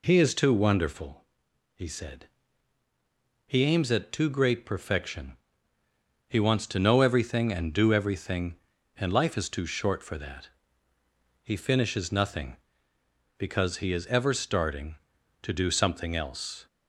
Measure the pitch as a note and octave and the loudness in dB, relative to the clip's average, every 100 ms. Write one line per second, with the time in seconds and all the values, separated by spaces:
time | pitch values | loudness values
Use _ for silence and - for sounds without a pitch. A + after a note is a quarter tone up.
0 | - F3+ C#3+ - C#3 G#2+ G#2 G2 D2+ - | 6 6 6 4 4 6 4 4 0 -4
1 | D2 C#2+ _ _ _ _ _ _ F2 - | -12 -14 _ _ _ _ _ _ -10 -10
2 | D2+ C2 - _ _ _ _ _ _ _ | -12 -14 -20 _ _ _ _ _ _ _
3 | _ _ _ _ _ C3 C#3+ E3+ C3 A2 | _ _ _ _ _ 0 2 2 2 -2
4 | - - D#3 C3+ C3 A#2+ - F#2+ - F#2 | -2 -4 -2 2 2 0 -4 -8 -2 -2
5 | - - C2+ B1+ _ _ _ _ _ _ | -2 -12 -14 -18 _ _ _ _ _ _
6 | _ _ _ A#2 G#2+ A2 - F#2+ G2+ B2 | _ _ _ 0 2 2 0 2 4 6
7 | C3 B2 G#2+ A#2+ A#2 A2 D#2+ D#2+ A2 G#2+ | 6 4 0 -2 -2 -2 -2 2 4 4
8 | G2+ F#2+ - F2+ F2 - _ _ _ - | 0 -6 -4 -4 -4 -10 _ _ _ -6
9 | F#2 G#2+ D#3+ - F2 - E2+ - G#2 F#2+ | 0 2 0 -4 -6 -6 -6 -2 -2 -2
10 | - D2+ C#2 C2+ - _ _ _ _ _ | -6 -12 -10 -14 -20 _ _ _ _ _
11 | _ _ _ _ - G#2 - C3 A2+ A2 | _ _ _ _ -6 -4 0 2 2 -2
12 | E2+ G2+ G2+ D#2+ C2 - _ _ _ _ | 0 0 0 -2 -10 -14 _ _ _ _
13 | _ _ _ _ G2 - F#2 F2+ F#2+ F2 | _ _ _ _ -6 -2 -2 -2 -4 -4
14 | E2+ B2 C3+ B2+ - F#2+ D#2 C#2+ D2+ D#2 | -2 -2 0 -4 -2 0 0 -4 -10 -14
15 | _ _ _ _ - F2 F2+ - G2 - | _ _ _ _ -8 -2 0 2 0 0
16 | E2 E2 C#2+ - - - - _ | -6 -4 -6 -10 -12 -14 -20 _